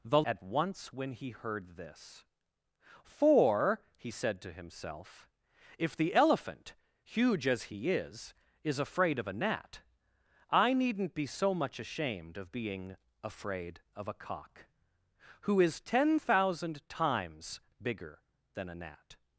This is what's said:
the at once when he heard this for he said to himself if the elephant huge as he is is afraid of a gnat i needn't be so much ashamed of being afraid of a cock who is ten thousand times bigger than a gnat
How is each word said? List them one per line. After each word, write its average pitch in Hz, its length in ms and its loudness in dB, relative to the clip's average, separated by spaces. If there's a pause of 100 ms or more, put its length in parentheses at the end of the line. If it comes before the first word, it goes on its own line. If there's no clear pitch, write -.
the 143 200 4
at 113 180 -2
once 143 500 -4
when 135 200 -6
he 127 180 -8
heard 104 460 -8
this - 480 -16 (800)
for 185 800 4 (140)
he 123 120 -10
said 107 320 -2
to 92 100 -10
himself 85 800 -14 (480)
if 160 180 -4
the 160 160 0
elephant 254 640 2 (300)
huge 214 420 2
as 127 240 2
he 107 220 -4
is 92 420 -6 (300)
is 143 160 -2
afraid 151 400 0
of 101 80 -6
a 95 40 -4
gnat 156 500 -6 (680)
i 214 240 4
needn't 226 400 0
be 147 140 -2
so 196 260 0
much 151 240 -2
ashamed 101 580 -6
of 95 160 -10
being 95 460 -6 (260)
afraid 92 600 -6 (120)
of 104 140 -8
a 104 60 -6
cock - 540 -12 (760)
who 202 180 2
is 170 220 4
ten 302 360 4
thousand 175 720 0
times 95 720 -2 (180)
bigger 90 440 -8 (320)
than 92 160 -8
a 85 60 -10
gnat 82 420 -14 (200)